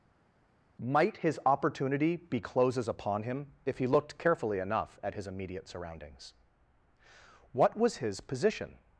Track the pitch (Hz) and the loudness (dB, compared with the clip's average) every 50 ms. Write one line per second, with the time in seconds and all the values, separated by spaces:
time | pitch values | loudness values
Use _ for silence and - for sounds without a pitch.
0 | _ _ _ _ _ _ _ _ _ _ _ _ _ _ _ - 117 123 139 147 | _ _ _ _ _ _ _ _ _ _ _ _ _ _ _ -8 -4 0 4 4
1 | 165 214 - - - 165 143 - - 131 139 - - 151 - - 143 131 139 143 | 4 4 0 0 0 0 0 2 4 4 4 4 2 -2 0 0 -2 0 2 2
2 | 151 165 175 170 - - 135 117 90 - - 127 123 131 117 127 113 113 104 - | 2 0 0 -2 -4 -4 -4 -4 -4 0 2 4 4 4 2 0 -2 -2 -6 -4
3 | - 104 101 104 107 120 127 139 143 139 - _ _ 135 123 - 131 123 139 147 | -4 -2 -2 -2 -2 -4 -6 -6 -8 -12 -18 _ _ -6 -2 -2 0 2 2 2
4 | - - - - - 170 165 - - 110 104 92 92 98 110 104 82 - - - | 2 0 -16 0 2 2 2 2 0 -2 -2 -2 -2 0 -2 -2 -2 -4 -10 -8
5 | - 101 - 104 90 98 95 95 95 85 90 92 - - - 90 87 82 82 80 | -8 -6 -6 -6 -10 -8 -8 -8 -8 -8 -8 -10 -10 -12 -12 -10 -10 -10 -12 -14
6 | 73 73 71 - - - _ _ _ _ _ _ _ _ _ _ _ _ _ _ | -16 -18 -18 -20 -20 -20 _ _ _ _ _ _ _ _ _ _ _ _ _ _
7 | _ - - - - - - - - _ - 120 160 208 - 208 233 240 - - | _ -20 -20 -20 -20 -20 -20 -20 -20 _ 2 4 4 4 4 2 0 0 2 0
8 | 135 110 98 - - - 135 127 156 220 214 - - 67 - - _ _ _ | -4 -4 -4 -4 -8 -8 -4 2 2 0 0 0 -10 -10 -12 -20 _ _ _